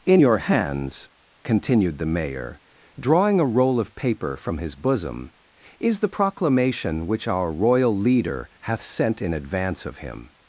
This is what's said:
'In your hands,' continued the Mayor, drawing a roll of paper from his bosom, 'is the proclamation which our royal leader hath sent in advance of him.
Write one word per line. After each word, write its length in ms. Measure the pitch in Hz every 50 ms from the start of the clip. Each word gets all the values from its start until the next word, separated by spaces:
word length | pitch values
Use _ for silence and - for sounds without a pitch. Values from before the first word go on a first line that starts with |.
| _
'In 180 | 185 185 190
your 180 | 147 123 113
hands,' 720 | 98 - - 190 120 95 73 71 69 69 67 - - - - _ _ _ _ _ _ _
continued 540 | - 113 104 - - 131 113 95 87 78
the 80 | 69 82
Mayor, 560 | 78 80 87 80 71 67 65 62 60 67 - _ _ _ _ _ _ _ -
drawing 400 | 127 127 156 175 202 208 202 185
a 60 | 156
roll 340 | 127 110 123 127 131 127 120
of 160 | 104 - _
paper 420 | - - 127 110 - - 71 69
from 220 | 67 - - 87 78
his 160 | 87 80 67
bosom, 560 | 69 82 131 135 107 85 69 58 60 64 67 _ _ _ _ _ _ - - - _
'is 200 | - 233 220 196
the 100 | -
proclamation 1000 | 196 - - 202 196 - - 175 151 131 127 127 131 123 - - 92 80 80 82
which 200 | 87 110 110 -
our 260 | 113 95 92 90 82 80
royal 440 | 78 101 117 123 127 131 120 104
leader 520 | 98 101 120 127 123 87 85 69 64 62 - _ _
hath 200 | - - 113 -
sent 400 | - - - - 139 113 110 -
in 120 | 104 87 82
advance 520 | 78 71 69 92 92 92 95 87 - -
of 140 | 73 69 -
him. 320 | - 65 55 55 58 - _ _ _